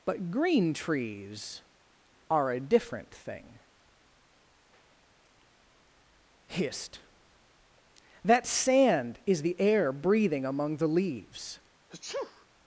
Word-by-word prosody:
"But 185 -5 -4
green 265 - +2
trees 105 - -6 0.7
are 145 -5 +2
a 125 - -3
different 140 - 0
thing. - - -15 2.9
Hist! - - -5 1.2
that 240 +2 +5
sand 240 - +4
is 190 -6 +2
the 170 +3 -3
air 200 -7 +4
breathing 175 0 +1
among 145 +3 -3
the 160 - +1
leaves!" 175 +4 -4
165 Hz, 80 wpm, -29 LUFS, 135-215 Hz, 2.9 s, that